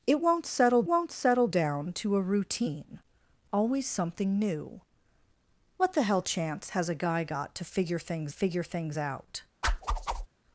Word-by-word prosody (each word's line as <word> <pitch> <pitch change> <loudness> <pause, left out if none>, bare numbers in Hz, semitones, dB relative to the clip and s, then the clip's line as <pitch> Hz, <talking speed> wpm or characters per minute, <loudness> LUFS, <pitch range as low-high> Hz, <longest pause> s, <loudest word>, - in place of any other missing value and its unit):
It 285 +3 +5
won't 335 -1 +3
settle 245 -3 +5
won't 340 -2 +2
settle 245 -3 +4
down 155 -2 0
to 200 0 0
a 195 - +3
routine. 195 -3 -2 0.5
Always 250 +6 +2
something 195 0 -1
new. 185 -8 -3 1.0
What 370 0 +3
the 300 -5 +4
hell 200 -4 +3
chance 165 -4 -3
has 175 -2 -1
a 170 - -1
guy 165 +2 0
got 145 -2 -5
to 175 - -6
figure 175 -1 -2
things 155 -4 -6
figure 175 +3 -1
things 160 -3 -5
out? 145 -3 -5
190 Hz, 150 wpm, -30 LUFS, 165-245 Hz, 1.0 s, It